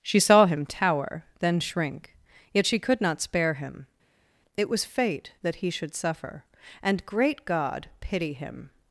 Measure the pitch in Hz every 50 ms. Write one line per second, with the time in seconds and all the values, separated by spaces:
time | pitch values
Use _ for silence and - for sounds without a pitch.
0 | _ - - 202 - - 208 208 214 180 160 147 147 - - - 190 185 160 143
1 | 139 - - 160 - - _ _ - 175 175 170 - - - 180 160 143 135 147
2 | - - _ - _ _ - - - _ - 202 190 - 240 208 - - 262 247
3 | 214 175 156 - - - - 175 165 160 151 135 143 131 - - 131 _ _ _
4 | _ _ _ _ _ _ _ _ _ _ _ - 208 - 226 214 - - - -
5 | 254 220 160 - - - - _ - 170 160 - - 180 - - 170 147 - -
6 | - 165 160 - - - - 139 - _ _ _ - - - - - 196 196 175
7 | - - 196 220 254 294 285 - _ - 175 160 147 135 - - - - - -
8 | - - 202 180 165 151 143 127 143 - 120 127 - - _ _ _ _